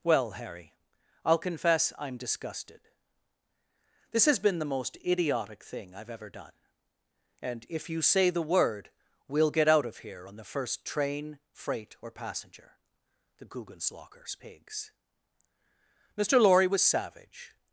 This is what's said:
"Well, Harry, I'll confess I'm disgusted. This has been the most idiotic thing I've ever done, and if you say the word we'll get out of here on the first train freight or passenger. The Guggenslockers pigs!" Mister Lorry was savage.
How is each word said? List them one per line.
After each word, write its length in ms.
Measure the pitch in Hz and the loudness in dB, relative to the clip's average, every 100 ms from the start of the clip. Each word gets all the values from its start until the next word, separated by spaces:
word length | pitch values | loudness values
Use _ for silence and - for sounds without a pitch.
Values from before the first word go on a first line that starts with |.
"Well, 280 | 170 151 117 | 4 4 2
Harry, 420 | 92 110 87 82 _ _ _ _ _ | -6 -10 -12 -16 _ _ _ _ _
I'll 140 | - 165 | 2 2
confess 560 | 185 165 170 160 - - | 2 0 2 2 0 -4
I'm 180 | 143 127 | -8 -6
disgusted. 720 | 123 - 117 - - 82 _ _ _ _ _ _ _ _ _ _ _ _ _ | -6 -6 -6 -10 -14 -20 _ _ _ _ _ _ _ _ _ _ _ _ _
This 160 | 226 | 4
has 140 | 302 233 | 4 4
been 180 | 202 175 | 2 2
the 80 | |
most 320 | 151 135 123 - | -2 -2 -4 -6
idiotic 580 | 180 180 160 123 104 107 | -2 0 2 0 -2 -12
thing 300 | - 120 92 | -10 -10 -10
I've 160 | 92 107 | -14 -12
ever 200 | 110 107 | -12 -12
done, 240 | 101 78 _ _ _ _ _ _ _ _ _ | -14 -16 _ _ _ _ _ _ _ _ _
and 240 | 131 120 - | -6 -6 -6
if 200 | 160 - | -8 -4
you 120 | 165 | 0
say 300 | 151 190 185 | 2 4 4
the 100 | 170 | 2
word 480 | 156 180 131 107 - _ _ _ - | 2 2 2 0 -12 _ _ _ -2
we'll 240 | 147 156 | 2 4
get 160 | 156 151 | 4 6
out 180 | 156 | 4
of 140 | 120 - | 2 -8
here 280 | 110 92 | -12 -12
on 120 | 95 104 | -12 -14
the 80 | |
first 400 | 107 143 123 - | -6 -6 -4 -6
train 540 | - - 143 143 151 147 _ | -6 -2 -2 -2 -8 -12 _
freight 460 | - - 123 107 - | -10 -4 -4 -6 -14
or 100 | 117 | -14
passenger. 680 | - 113 - 98 - - _ _ _ _ _ _ _ | -10 -8 -8 -12 -20 -20 _ _ _ _ _ _ _
The 80 | 113 | -12
Guggenslockers 920 | 127 104 90 - 90 73 - - - | -12 -12 -8 -8 -8 -18 -16 -14 -14
pigs!" 560 | 117 80 - - - _ _ _ _ _ _ _ _ _ _ _ _ - | -14 -18 -14 -14 -14 _ _ _ _ _ _ _ _ _ _ _ _ -4
Mister 240 | 208 254 | 2 6
Lorry 260 | 208 185 185 | 8 8 6
was 160 | 190 | 2
savage. 720 | - 127 95 - - - - _ _ | 2 0 -4 -12 -20 -20 -20 _ _